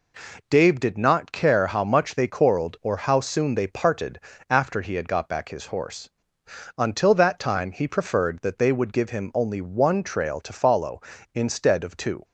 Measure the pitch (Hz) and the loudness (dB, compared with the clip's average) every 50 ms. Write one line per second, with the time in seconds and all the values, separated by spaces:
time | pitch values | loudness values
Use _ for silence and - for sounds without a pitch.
0 | _ _ _ - - - - - _ _ 143 147 165 180 156 120 127 113 95 104 | _ _ _ -20 -20 -18 -20 -20 _ _ 4 6 6 6 4 2 -2 -4 -2 2
1 | 110 131 160 165 - - - - - 156 123 101 95 92 - 107 98 98 117 147 | 2 2 2 2 0 -8 -8 0 2 4 4 4 2 2 0 -2 0 2 2 0
2 | 156 - - - 127 113 - - 156 131 101 87 82 85 - _ - 110 101 95 | 0 0 -2 -2 -2 -2 2 2 4 4 4 2 -2 -4 -8 _ -4 -4 -4 -2
3 | - - 139 135 131 - - 156 156 143 120 107 98 95 _ - - 170 156 - | 0 0 0 0 0 -2 -2 -2 -2 0 0 -2 -2 -4 _ 0 0 0 0 0
4 | - 65 - - - - - - - _ 127 135 139 - - 107 87 90 95 87 | -6 -8 -8 -14 -20 -20 -20 -20 -4 _ 0 0 0 0 -6 -6 -6 -4 -6 -6
5 | 82 - 95 87 82 _ 80 78 - - 80 69 - - - 95 73 - - - | -4 -2 -4 -4 -2 _ -6 -6 -6 -8 -12 -14 -10 -8 -8 -8 -8 -8 -12 -16
6 | - _ _ _ _ _ _ _ _ - - - - - _ - 120 113 107 - | -16 _ _ _ _ _ _ _ _ -20 -20 -18 -18 -14 _ -2 -2 -2 0 2
7 | - 196 214 180 175 180 - _ - 127 101 92 92 95 95 - 147 147 - 202 | 4 4 6 6 4 2 2 _ -2 -2 0 0 -2 -4 -4 -6 -6 -2 -2 -4
8 | 175 - - 104 90 85 85 87 - 98 92 - 120 131 135 123 123 104 - 120 | -2 0 0 2 2 2 -2 -2 -6 -6 0 2 2 2 2 0 -2 0 0 -2
9 | 117 117 - 107 98 92 - 117 123 107 104 98 90 90 92 110 135 156 180 196 | -2 -2 -4 -6 -6 -4 -2 -2 -2 -2 -4 -6 -6 -6 0 2 2 2 2 0
10 | - - - 101 80 76 69 78 - - - - - 160 120 98 80 69 62 - | -4 -4 -4 -2 -2 -2 -4 -6 -10 -12 -6 2 2 4 4 2 0 -4 -8 -12
11 | - - - - - _ _ 120 117 117 - - - 127 98 87 85 87 - - | -16 -20 -20 -20 -20 _ _ -2 -2 -2 -4 2 2 2 2 2 0 -8 -10 -6
12 | - 117 87 - - _ | -6 -6 -6 -6 -8 _